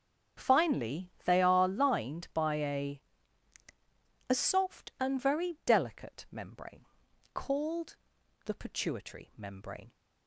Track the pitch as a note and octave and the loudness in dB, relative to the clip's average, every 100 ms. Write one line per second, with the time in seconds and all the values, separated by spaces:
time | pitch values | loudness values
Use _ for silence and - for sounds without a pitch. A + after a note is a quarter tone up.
0 | _ _ _ - - C4+ E4+ F3 A#2 D3+ | _ _ _ -8 4 4 4 0 -2 -4
1 | F3+ _ - F3+ F#3 F#3 F#3 G3 C#4 F3+ | -8 _ 2 4 6 4 2 2 2 2
2 | A2+ D#3+ - - D#3 D3+ D3 C#3+ C#3+ C#3+ | -2 -8 -4 -2 0 0 -2 -2 -4 -8
3 | _ _ _ _ _ - - _ _ _ | _ _ _ _ _ -20 -20 _ _ _
4 | _ _ - B3+ - F#4+ F#4+ - - _ | _ _ -2 2 4 2 0 -6 -20 _
5 | C4 C4+ C4+ D4+ F4+ D#4+ - G#3+ A#2+ - | -2 0 0 0 -2 -4 4 4 4 -8
6 | - - - A2+ G2 A#2 - - _ _ | -16 -16 -14 -12 -12 -12 -14 -16 _ _
7 | _ _ _ - - C#4+ D4+ E4+ E4 - | _ _ _ -10 -2 -2 0 -4 -8 -14
8 | _ _ _ _ - G#3 - - E3+ A#2 | _ _ _ _ -8 -8 -6 -6 -4 -6
9 | - - - - G#2 G2 G2+ G2+ A2 _ | -10 -16 -16 -12 -12 -10 -12 -12 -14 _
10 | _ _ | _ _